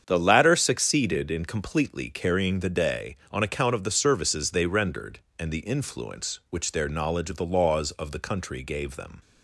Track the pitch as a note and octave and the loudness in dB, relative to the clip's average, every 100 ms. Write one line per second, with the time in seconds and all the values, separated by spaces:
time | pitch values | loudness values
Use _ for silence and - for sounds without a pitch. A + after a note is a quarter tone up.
0 | - F2+ F2+ A2+ D#3 E3+ - C3 - D3+ | 0 2 6 8 8 6 2 0 2 2
1 | G#2+ D2 C#2+ D#2+ E2 A2 - D#3 C#3 - | 2 0 -2 -4 -2 -6 -2 -2 -2 -4
2 | B1 - F#2+ F#2 F#2 F#2 F2+ F2 D#2 A#1 | -10 -4 0 2 2 0 0 0 0 0
3 | G#1 - _ G2 G#2+ - B2+ A#2 G2 - | -8 -14 _ -4 -2 0 0 0 0 2
4 | C#3+ A#2 D#2 D#2+ D2 - F2 G#2 G2 C2 | 2 2 0 0 0 0 2 2 0 -4
5 | G#1+ - _ - D#2+ D#2+ G#2 C#3+ B2+ - | -10 -16 _ -8 -4 -4 -2 -4 -4 -8
6 | A1 G1+ - - _ F2 - E2 D2 D#2 | -10 -8 -8 -8 _ -6 -4 -2 -2 -2
7 | D#2 E2+ E2 F2 F2 F#2 E2+ D#2 D#2 - | 0 0 -2 -4 0 4 4 4 0 -6
8 | D#2 D2+ - G2 - B1+ C2 D2 C#2+ - | -8 -6 -4 -6 -4 -10 -6 -6 -6 -8
9 | G1+ - _ _ | -14 -16 _ _